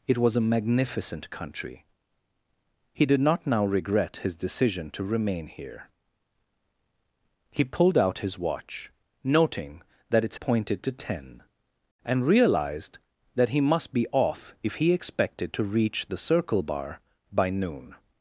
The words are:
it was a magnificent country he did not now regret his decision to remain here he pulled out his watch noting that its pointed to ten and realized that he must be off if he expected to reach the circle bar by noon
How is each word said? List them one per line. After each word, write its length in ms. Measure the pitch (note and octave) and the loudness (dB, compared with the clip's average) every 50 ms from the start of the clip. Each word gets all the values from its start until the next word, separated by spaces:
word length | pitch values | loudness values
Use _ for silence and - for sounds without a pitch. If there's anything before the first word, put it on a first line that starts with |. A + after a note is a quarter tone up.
| _ | _
it 100 | - B2 | 0 2
was 180 | A#2+ A#2+ A#2 G#2+ | 4 4 4 4
a 60 | A#2+ | 4
magnificent 880 | A2 A2+ A2+ A#2 G#2+ A2+ A#2+ B2+ C3 B2+ - G#2+ F#2+ - F2 D#2 - - | 2 2 2 2 2 2 2 2 0 0 -4 -6 -4 -4 -8 -8 -10 -12
country 560 | - - E2+ D2+ D2+ - - B1 B1+ - _ _ _ _ _ _ _ _ _ _ _ _ _ _ _ _ _ _ _ _ _ _ _ | -10 -10 -10 -10 -8 -10 -10 -10 -12 -14 _ _ _ _ _ _ _ _ _ _ _ _ _ _ _ _ _ _ _ _ _ _ _
he 120 | - D3+ | 2 4
did 160 | C3 C#3 C3 | 4 4 4
not 260 | C#3 D3+ E3 - _ | 4 2 2 2 _
now 180 | C#3+ B2 G#2+ G#2 | 0 2 2 2
regret 520 | G2+ G2 F#2+ E2+ G2 G2 G#2+ F2+ E2 - | 2 0 -2 0 2 2 2 2 0 -4
his 180 | - - G2 E2+ | -6 -6 -6 -4
decision 540 | E2 F#2+ F2+ - - C3 A#2 F#2 F2+ D#2 D2+ | -4 -6 -4 0 0 0 0 0 -4 -8 -8
to 120 | - - G2 | -8 -8 -4
remain 440 | G2 A2+ A2 G#2+ G#2 F#2 E2+ D#2 | -4 -2 -2 -2 -2 -2 -4 -8
here 420 | D2 - - C#2+ B1+ A1+ A1 - _ _ _ _ _ _ _ _ _ _ _ _ _ _ _ _ _ _ _ _ _ _ _ _ _ _ _ _ _ _ _ _ _ | -10 -12 -14 -14 -12 -14 -16 -18 _ _ _ _ _ _ _ _ _ _ _ _ _ _ _ _ _ _ _ _ _ _ _ _ _ _ _ _ _ _ _ _ _
he 140 | _ - C3+ | _ -2 -2
pulled 340 | C3 - - F3 F#3 E3+ | -2 2 4 4 4 6
out 220 | C#3+ G2+ F#2+ F#2 - | 4 2 2 0 -2
his 200 | - F#2+ - F#2 | -6 -6 -4 -4
watch 520 | F2 E2 C#2+ - - - - - - - _ _ _ _ _ _ - | -4 -4 -4 -4 -8 -14 -14 -14 -14 -18 _ _ _ _ _ _ -2
noting 600 | C3 C#3+ D#3+ E3 - - - D2+ C#2+ D2+ E2+ - _ _ _ _ _ | 2 4 4 2 2 0 -8 -8 -10 -14 -18 -20 _ _ _ _ _
that 160 | A2+ A2+ G#2+ | 2 2 2
its 120 | A2 - | 0 -6
pointed 480 | - - - A#2+ A2+ G#2+ - G#2 F#2+ - | -6 -2 0 0 0 0 -2 -4 -2 -2
to 80 | C3+ | -8
ten 520 | B2+ - - - G2+ D2+ C2 C2 A#1+ A#1 - _ _ _ _ _ _ _ _ _ _ _ _ | -6 -6 -6 -6 -6 -6 -6 -14 -18 -20 -20 _ _ _ _ _ _ _ _ _ _ _ _
and 220 | - B2+ B2+ B2 | -2 0 0 4
realized 720 | C#3 G3 A#3+ B3 E3 G#2+ D#2+ D2 D2 D2 D#2 - - - - _ _ _ _ _ _ _ | 4 6 6 6 4 4 2 0 -2 -6 -8 -8 -10 -14 -20 _ _ _ _ _ _ _
that 140 | A#2+ B2 A#2 | 0 2 2
he 120 | A#2+ D3 | 2 2
must 320 | C#3+ C#3+ D#3+ E3+ - - - | 4 4 2 2 0 -2 -2
be 140 | B2 A#2 - | -2 -2 2
off 420 | - C3+ A2+ D#2 D2 - - - - _ | 2 2 2 2 -2 -6 -14 -20 -16 _
if 140 | - G#2+ - | -6 -6 -2
he 160 | - D3+ E3+ | 2 2 2
expected 600 | F3+ F3 - - _ - G#2 - _ - F#2 E2 - | 2 2 -2 -4 _ 0 -2 -2 _ -6 -6 -4 -2
to 100 | - A2 | -4 -2
reach 440 | G2 G2+ A#2 A2 G#2+ - - - | 0 2 2 2 2 0 -4 -6
the 100 | - F#2+ | -6 -6
circle 460 | F2 - - D#3+ F3 E3+ - - G2 D#2+ | -6 0 2 2 2 2 2 0 0 0
bar 360 | D2+ D2 C#2+ C#2 C#2+ D#2+ - _ _ _ _ _ _ | 0 -4 -4 -6 -8 -10 -14 _ _ _ _ _ _
by 180 | G2+ G2+ F#2+ F#2 | 2 2 2 2
noon 460 | F#2+ G2 F#2+ F2 D2+ C2+ B1+ B1 - - _ _ _ _ | 2 -2 -2 -4 -4 -10 -14 -18 -20 -20 _ _ _ _